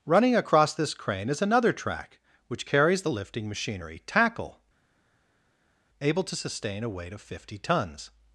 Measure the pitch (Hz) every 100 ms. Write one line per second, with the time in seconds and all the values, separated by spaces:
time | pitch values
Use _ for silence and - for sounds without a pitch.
0 | - 180 247 233 - 156 151 - 151 -
1 | - 98 107 147 202 240 233 - 110 80
2 | - _ _ _ _ 117 - 143 156 190
3 | 185 113 101 120 107 104 - 101 82 80
4 | - 208 233 233 80 - _ _ _ _
5 | _ _ _ _ _ _ _ _ _ _
6 | 143 160 180 170 147 - 113 98 117 92
7 | 87 101 - 85 - 104 - 170 92 73
8 | - _ _